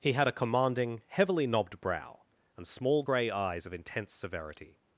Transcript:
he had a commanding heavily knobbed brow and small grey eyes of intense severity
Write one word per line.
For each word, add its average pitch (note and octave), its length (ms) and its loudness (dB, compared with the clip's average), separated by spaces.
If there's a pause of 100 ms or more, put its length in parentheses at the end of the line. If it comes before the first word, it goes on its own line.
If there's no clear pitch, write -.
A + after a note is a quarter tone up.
he C#3+ 120 2
had C#3 140 4
a D#3 40 4
commanding A#2+ 720 0
heavily F#3 400 2
knobbed A2 340 0
brow D#2+ 440 -4 (340)
and F2 100 -12
small C#3+ 360 2
grey B2+ 300 0
eyes F#2+ 360 -2
of F2+ 60 -8
intense F#2+ 400 -8
severity E2+ 680 -10 (180)